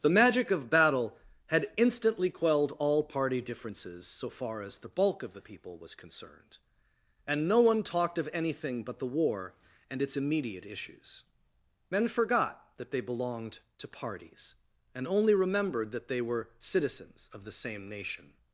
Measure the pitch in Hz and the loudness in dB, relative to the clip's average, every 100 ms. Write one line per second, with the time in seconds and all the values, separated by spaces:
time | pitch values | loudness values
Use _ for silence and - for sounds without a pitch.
0 | 151 190 247 233 - 180 120 160 156 135 | 6 6 6 4 2 0 4 6 6 4
1 | 113 - - - - 160 - - 240 240 | -2 -6 -20 -20 0 0 0 2 2 4
2 | 220 220 185 - 165 151 147 - 147 151 | 2 2 -2 0 2 4 2 0 2 2
3 | 151 135 135 127 117 117 113 101 92 87 | 0 -2 0 -2 -4 -8 -6 -6 -6 -6
4 | - - 120 - 120 110 101 - 113 - | -4 -2 -4 -6 -6 -6 -8 -10 -8 0
5 | 196 - 107 95 - 98 92 85 82 - | 0 0 -10 -12 -16 -16 -14 -14 -14 -16
6 | 87 - 80 76 76 - _ _ _ _ | -12 -12 -14 -20 _ -20 _ _ _ _
7 | _ _ - 147 160 226 233 220 - 175 | _ _ -4 -2 4 6 6 4 0 0
8 | 170 170 147 170 165 143 147 123 110 120 | 0 -2 -4 -2 -4 -4 -6 -4 -6 -6
9 | 127 139 156 101 92 _ _ _ _ 135 | -4 0 0 0 -8 _ _ _ _ -4
10 | 139 143 143 156 123 92 98 104 - - | -2 0 0 -2 -2 -10 -12 -12 -12 -14
11 | - - _ _ _ _ _ _ _ 190 | -16 -16 _ _ _ _ _ _ _ 0
12 | 233 - 220 233 147 - _ - 120 131 | 0 0 2 2 2 -4 _ -14 -6 -6
13 | 107 120 123 117 113 - _ - - - | -4 -4 -2 -4 -8 -12 _ -14 -14 -8
14 | 123 92 82 - - - _ _ _ 127 | -8 -8 -14 -14 -14 -14 _ _ _ -10
15 | 139 202 220 202 185 202 196 123 110 117 | 0 2 6 4 4 2 0 -2 -4 -6
16 | - 127 120 117 110 _ - 185 143 - | -4 -2 0 -2 -6 _ 0 2 2 -2
17 | 82 - - 101 101 - 123 107 98 104 | -6 -12 -12 -10 -2 -2 -2 -6 -10 -8
18 | 92 - 71 _ _ | -8 -10 -12 _ _